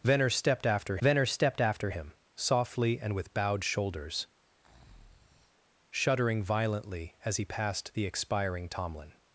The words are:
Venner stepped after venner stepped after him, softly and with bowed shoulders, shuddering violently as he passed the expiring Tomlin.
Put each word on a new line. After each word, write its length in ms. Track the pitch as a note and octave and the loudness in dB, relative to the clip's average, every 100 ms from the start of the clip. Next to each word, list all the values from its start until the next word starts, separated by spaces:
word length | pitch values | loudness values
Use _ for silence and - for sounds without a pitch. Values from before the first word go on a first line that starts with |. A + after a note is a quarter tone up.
Venner 260 | A#2+ C#3 B2+ | 4 4 4
stepped 360 | - - C3 | 2 2 2
after 320 | A#2+ G#2 - F#2+ | 2 0 0 2
venner 240 | C3+ C#3+ C3 | 4 4 2
stepped 340 | - D3 - | 2 0 4
after 300 | A2+ - G2+ | 0 2 -4
him, 240 | F2+ D#2 - _ - | -4 -10 -16 _ -8
softly 640 | - B2 A#2+ - A#2 A#2 | 0 2 2 0 0 0
and 140 | A2 G2 | -2 -2
with 180 | - | -2
bowed 300 | - G2+ G2+ | -2 0 -2
shoulders, 640 | - - G2+ D#2+ D2+ - - _ _ _ _ - - - - - _ _ _ _ _ _ _ | -2 -2 -2 -4 -8 -8 -10 _ _ _ _ -20 -20 -20 -20 -20 _ _ _ _ _ _ _
shuddering 520 | - - B2+ A#2+ A2 | -2 0 2 2 2
violently 760 | G2 G#2+ A2 G#2 G2+ F2+ E2 _ | 0 0 2 -2 -4 -10 -10 _
as 120 | A2+ G2+ | -4 -4
he 80 | |
passed 480 | G2+ - G#2 F#2+ - | -4 -2 -2 -4 -6
the 140 | - G2+ | -4 -4
expiring 600 | - - G#2 G2 F2+ F2 | -4 -2 -2 -2 -4 -6
Tomlin. 440 | - F2 D#2 D2+ - _ | -6 -6 -8 -14 -20 _